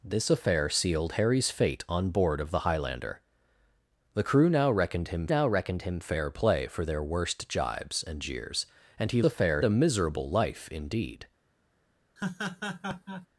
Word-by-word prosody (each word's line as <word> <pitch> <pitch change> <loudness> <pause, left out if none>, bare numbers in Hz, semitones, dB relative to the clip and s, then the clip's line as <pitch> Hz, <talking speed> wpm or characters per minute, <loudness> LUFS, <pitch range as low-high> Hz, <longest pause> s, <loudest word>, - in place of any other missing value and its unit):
This 110 +1 -1
affair 80 - +3
sealed 80 +1 +1
Harry's 120 +4 +3
fate - - 0
on 90 +2 -1
board 85 -5 +2
of 75 - -6
the - - +1
Highlander; 70 -6 -3 0.9
the 105 - 0
crew 145 +9 +6
now 140 -4 +4
reckoned 90 -5 0
him 85 -1 -4
now 150 -1 +3
reckoned 95 -6 -1
him 90 -3 -5
fair 75 -3 -3
play - - +2
for 85 - -5
their 75 -2 -3
worst 85 +3 -3
jibes - - -2
and 75 -2 -10
jeers, - - -4 0.3
and 110 0 -1
he 120 -1 +3
affair 75 -4 +3
a - - +5
miserable 80 - +2
life - - 0
indeed. 75 -3 -6
85 Hz, 150 wpm, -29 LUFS, 75-110 Hz, 0.9 s, crew